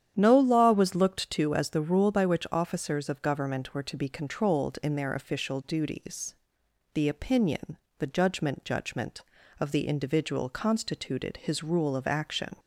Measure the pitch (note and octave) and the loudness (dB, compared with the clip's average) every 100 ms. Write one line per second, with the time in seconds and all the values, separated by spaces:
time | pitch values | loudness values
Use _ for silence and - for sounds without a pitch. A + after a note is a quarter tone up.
0 | _ - G#3 C4+ C4 A#3 A#3 G3+ F#3 F3 | _ 4 8 8 8 6 6 6 2 4
1 | F#3+ - - - D3+ D3 D3 D#3+ D3+ F#3 | 2 0 -6 -2 0 0 0 -2 0 2
2 | G3+ G3+ F#3 E3+ - E3 E3+ F3+ - D3 | 2 2 2 0 0 -4 -2 -6 -4 -4
3 | C#3+ C#3+ C#3+ C#3+ C#3 C3+ C3 C#3+ C#3 C#3 | -4 -4 -2 -2 -2 -4 -6 -8 -8 -6
4 | C#3 - C#3+ - G#3 D3+ C3+ - D3+ C#3+ | -6 -6 -8 0 2 2 0 -4 -2 -2
5 | C#3 - - C#3 - C3+ - D#3+ D3+ - | -2 -4 -4 -6 -4 -6 -4 -4 -4 -6
6 | - - - _ _ _ _ _ _ D#3+ | -12 -12 -12 _ _ _ _ _ _ -2
7 | D3 - - B3+ G3 - - - _ _ | -2 -2 0 2 2 0 -8 -16 _ _
8 | D3 - F#3 - D3+ - - B2+ - - | -4 2 0 2 -4 -4 -4 -4 -4 -6
9 | - - _ _ - - D3 D3 - D3 | -6 -8 _ _ -20 -8 -2 0 0 -2
10 | C#3 D#3+ D#3 C3+ B2+ - G#3+ A3+ - D#3 | 0 0 0 -4 -4 -2 0 0 -2 -8
11 | - C3 - - - D3 D#3 E3+ D3 C3 | -4 -4 -4 -6 -6 -4 -2 0 0 0
12 | C3 D3+ D3+ - - - | -2 -2 -4 -6 -8 -12